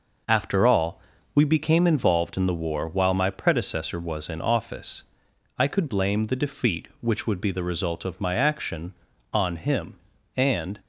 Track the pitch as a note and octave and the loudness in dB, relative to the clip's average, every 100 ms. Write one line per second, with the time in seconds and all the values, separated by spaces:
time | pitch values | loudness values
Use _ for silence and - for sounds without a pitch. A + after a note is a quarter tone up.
0 | _ _ - A2 - G2 A#2 G#2 E2 - | _ _ 0 0 2 4 6 4 2 -4
1 | - _ _ - D3 D3+ - E3 F3 D3 | -20 _ _ 2 4 2 4 4 4 4
2 | G#2 E2+ E2+ - F#2 E2+ D#2+ D2+ D#2+ F2+ | 4 2 0 0 0 0 -2 -2 -2 0
3 | F#2 F#2+ F#2+ - - C#3+ - D#2+ - F2 | 2 2 0 0 0 0 -2 -4 -4 -6
4 | E2+ D#2 D2+ D#2+ G2+ A#2 - - - - | -4 -6 -6 -4 0 -2 -2 -10 -8 -10
5 | - _ _ _ _ - C#3 - D#3+ G2 | -12 _ _ _ _ -4 0 0 -2 0
6 | G2 G#2 A2 B2+ C#3 - A#2 E2+ - _ | 0 0 -2 -2 -4 -2 -2 -2 -10 _
7 | A#2 G#2+ - F#2 G2+ F2+ F2 E2+ F2+ E2+ | -2 -2 -2 -2 -2 -2 -4 -2 -4 -4
8 | F#2+ F2 F#2 F#2 C#3+ D3 - D#2+ E2+ - | -8 -4 -2 0 0 -2 -8 -8 -8 -12
9 | _ _ _ A2 F#2 E2+ A2+ B2 E2+ - | _ _ _ -2 0 -2 -2 -2 -4 -16
10 | _ _ _ - C3+ F#2+ E2+ G2+ | _ _ _ -2 0 0 -4 -8